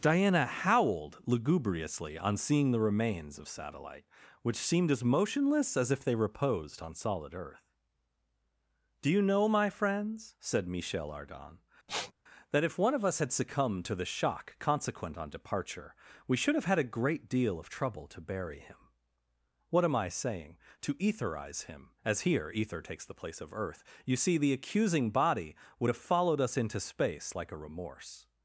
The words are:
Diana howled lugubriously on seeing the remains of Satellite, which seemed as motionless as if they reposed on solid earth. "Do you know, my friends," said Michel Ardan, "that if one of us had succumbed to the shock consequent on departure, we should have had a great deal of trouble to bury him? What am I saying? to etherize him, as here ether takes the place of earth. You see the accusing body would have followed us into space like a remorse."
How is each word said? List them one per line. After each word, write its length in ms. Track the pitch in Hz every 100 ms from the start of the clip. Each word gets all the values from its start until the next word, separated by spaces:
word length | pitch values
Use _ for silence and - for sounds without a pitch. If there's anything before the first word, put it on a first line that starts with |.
Diana 460 | 151 170 202 175 123
howled 720 | - 180 233 160 87 76 - -
lugubriously 880 | 120 117 175 110 85 78 - 80 78
on 180 | 95
seeing 360 | 101 - 147 139
the 80 | 117
remains 580 | 107 104 113 110 76 73
of 100 | -
Satellite, 600 | - 73 73 69 71 _ - - -
which 140 | 117 110
seemed 340 | - 170 175
as 140 | 127
motionless 720 | 120 139 208 285 277 302 277 139
as 160 | 123
if 140 | 135 -
they 100 | 117
reposed 680 | 107 - 139 101 76 -
on 120 | 82
solid 400 | - 113 92 71
earth. 300 | 90 73 - _ _ _ _ _ _ _ _ _ _ _ _ _ _
"Do 80 | -
you 120 | 190
know, 280 | 196 196 214
my 180 | 208 208
friends," 680 | - 202 202 208 220 - _
said 260 | - 117 90
Michel 460 | 90 - 90 76
Ardan, 460 | 73 71 71 71 82 _ - - - - _ - - _
"that 140 | 147
if 140 | 160 -
one 160 | 208
of 120 | 285 196
us 140 | -
had 140 | 139
succumbed 520 | - 123 - 131 95
to 100 | -
the 100 | 92
shock 540 | 90 - 151 92 - -
consequent 580 | - 147 - - 82 82
on 140 | 78
departure, 640 | 80 - 101 - - - - - - -
we 100 | 127
should 200 | - 294
have 100 | 175
had 140 | 185
a 140 | 127
great 340 | 117 131 165 -
deal 320 | 127 120 85
of 100 | -
trouble 380 | - 135 98 73
to 120 | -
bury 380 | 82 95 87 71
him? 320 | - - _ _ _ _ _ _ _ _ _
What 140 | 170
am 100 | 175
I 140 | 127 92
saying? 500 | - 127 95 76 85 - -
to 160 | - 143
etherize 720 | 202 214 107 76 71 71 -
him, 280 | 73 67 _
as 180 | 113 107
here 280 | 185 135 76
ether 320 | 110 107 82
takes 240 | - 82 -
the 80 |
place 260 | - 85 -
of 140 | 78
earth. 300 | 101 95 - - -
You 120 | - 127
see 220 | - 165
the 160 | 143
accusing 580 | 131 - 208 220 165 117
body 420 | 127 160 113 78 - - _
would 120 | 120
have 200 | 120 -
followed 320 | 175 180 147
us 160 | 127 -
into 240 | 113 101
space 540 | - - - 76 -
like 180 | 90 82
a 60 | 78
remorse." 680 | 78 80 85 65 - - - _